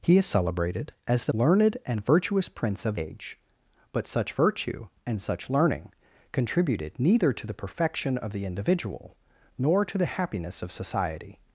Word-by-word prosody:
He 175 +2 +7
is 190 - +5
celebrated 90 - +2
as 120 0 +1
the - - +1
learned 185 - +5
and 110 -4 -3
virtuous 180 +6 +3
prince 105 0 -3
of 110 - -1
age; 80 -1 -8 0.5
but - - -3
such - - -2
virtue, - - 0 0.2
and 115 -3 -2
such 100 - -1
learning, 140 +3 +1 0.4
contributed 120 - -1
neither 170 - +4
to 110 - -7
the 105 -2 -7
perfection 135 - -2
of 110 -4 -7
the 100 -1 -5
individual, 100 - -3 0.4
nor 165 +10 +3
to 200 0 -4
the 185 0 -1
happiness 90 - -3
of 90 - -7
society. - - -2
125 Hz, 160 wpm, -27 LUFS, -, 0.5 s, He